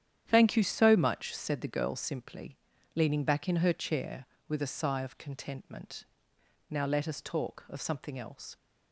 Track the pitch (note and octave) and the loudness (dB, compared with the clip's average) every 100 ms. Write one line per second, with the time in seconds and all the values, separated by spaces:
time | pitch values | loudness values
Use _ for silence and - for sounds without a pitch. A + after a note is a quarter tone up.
0 | _ _ - A3+ A3+ - G3 - A3 G#3+ | _ _ 4 6 6 4 0 4 6 8
1 | C3 - - - - C#3+ B2 - C3 C3+ | 4 0 -8 -10 -4 -4 -2 -2 -2 -4
2 | - C3+ - - - - _ _ _ E3+ | -6 -8 -8 -12 -12 -14 _ _ _ 0
3 | D#3+ D3 C#3 D3 - E3+ F3+ E3 - C#3+ | 2 2 2 2 2 2 2 0 -2 -2
4 | - A#2 - _ _ D3+ C#3+ - D3 C3+ | -2 -10 -12 _ _ -4 -4 -2 -2 -2
5 | C3+ - C#3+ C3+ - C3+ - A#2+ - - | -6 -10 -12 -10 -8 -10 -10 -14 -12 -14
6 | - _ _ _ _ _ _ D3 C#3 D3 | -16 _ _ _ _ _ _ -4 0 0
7 | D#3+ D3 - D#3+ B2 - - C#3+ - D3 | -2 -8 -4 -4 -4 -8 -12 -10 -6 -6
8 | - C3 A2 - - - _ _ _ | -6 -10 -10 -12 -16 -18 _ _ _